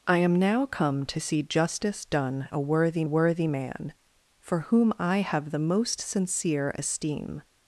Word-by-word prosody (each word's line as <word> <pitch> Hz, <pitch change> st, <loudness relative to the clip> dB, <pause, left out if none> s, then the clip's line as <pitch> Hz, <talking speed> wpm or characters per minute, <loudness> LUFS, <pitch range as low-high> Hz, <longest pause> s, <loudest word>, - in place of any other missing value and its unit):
I 180 Hz, -1 st, +6 dB
am 175 Hz, 0 st, +4 dB
now 205 Hz, +8 st, +3 dB
come 145 Hz, -, -1 dB
to 160 Hz, -, -4 dB
see 155 Hz, -1 st, -1 dB
justice 165 Hz, -, -1 dB
done 135 Hz, -2 st, -2 dB
a 145 Hz, -, -3 dB
worthy 160 Hz, +3 st, +1 dB
worthy 165 Hz, +2 st, +2 dB
man, 135 Hz, -3 st, -5 dB, 0.5 s
for 180 Hz, -, -2 dB
whom 230 Hz, +7 st, +4 dB
I 185 Hz, +3 st, +1 dB
have 150 Hz, -6 st, -2 dB
the 150 Hz, -, -2 dB
most 210 Hz, +9 st, +1 dB
sincere 175 Hz, -7 st, -1 dB
esteem. 150 Hz, +1 st, -4 dB
160 Hz, 155 wpm, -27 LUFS, 150-180 Hz, 0.5 s, I